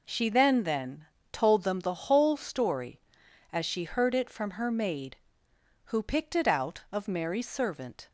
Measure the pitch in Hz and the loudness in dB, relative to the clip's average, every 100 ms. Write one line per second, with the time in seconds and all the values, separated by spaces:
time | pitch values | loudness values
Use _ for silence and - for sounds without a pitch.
0 | - - 226 233 277 254 175 143 127 139 | -10 -2 2 4 6 4 2 -2 -4 -12
1 | 156 _ _ - 220 214 185 185 180 175 | -18 _ _ 2 4 4 2 -2 -2 -4
2 | - 277 302 294 - - 220 135 123 - | 4 4 6 2 -4 -2 0 0 -6 -14
3 | _ _ _ _ _ 170 165 185 170 - | _ _ _ _ _ -6 -4 -6 -4 0
4 | 247 254 247 - 208 196 240 226 208 147 | 2 2 -2 -6 -6 -4 -2 0 -2 -4
5 | 135 - _ _ _ _ _ _ _ 220 | -8 -14 _ _ _ _ _ _ _ -4
6 | - 302 311 339 262 147 135 - - 202 | 0 -4 0 0 2 2 -2 -8 -8 -6
7 | 196 175 165 202 - - 233 147 127 - | -4 -4 -2 -4 -6 -4 -4 -4 -12 -14
8 | - | -20